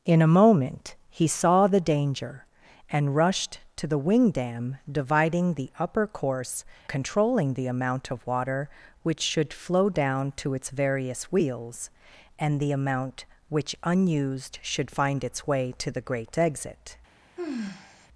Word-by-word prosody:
In 165 -2 +6
a - - +6
moment 180 - +6 0.2
he 165 -2 +2
saw 180 +6 +5
the 200 0 +4
danger, 145 -5 -2 0.4
and 145 -2 +1
rushed 170 +4 +2 0.2
to - - -6
the 155 -2 0
wing 215 - +5
dam 125 -2 -5
dividing 155 +5 +2
the 135 -4 -7
upper 190 +6 -1
course 135 - -4 0.3
controlling 200 - +1
the 130 0 -4
amount 125 +1 -3
of 120 -4 -8
water 130 +3 -2 0.3
which 160 -2 -2
should 155 -2 0
flow 185 +3 +1
down 135 -4 0
to 140 -2 -3
its 130 +1 -6
various 135 -2 -2
wheels 120 - -2 0.5
and 150 -2 0
the 145 0 0
amount 130 -2 -3 0.2
which 150 -2 -2
unused 150 -7 0
should 145 -5 -3
find 140 -2 0
its 125 +4 -6
way 130 -3 -1
to 150 - -4
the 130 - -6
great 120 +4 -6
exit. 165 -5 -2
145 Hz, 140 wpm, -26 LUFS, 130-165 Hz, 0.5 s, In